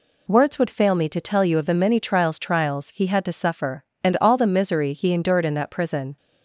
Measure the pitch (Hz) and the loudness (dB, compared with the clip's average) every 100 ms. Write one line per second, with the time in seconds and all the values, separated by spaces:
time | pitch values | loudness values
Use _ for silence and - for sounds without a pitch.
0 | _ _ - 214 285 - 247 - 208 180 | _ _ 0 4 4 2 -2 2 0 2
1 | 156 175 - 202 190 160 151 175 196 233 | 0 -4 -2 0 2 0 0 0 2 0
2 | - 190 165 156 - 170 151 139 - - | 0 0 0 -2 -2 -2 0 -4 -8 -4
3 | 190 196 185 165 175 - 139 131 _ _ | 0 0 -2 -2 -4 -2 -8 -8 _ _
4 | 185 180 208 247 220 185 196 160 143 147 | -2 2 2 4 2 2 0 -2 -2 -2
5 | 185 175 175 180 160 147 143 - 170 151 | 0 0 2 0 0 -2 -6 -6 -4 -4
6 | 135 143 _ _ | -6 -12 _ _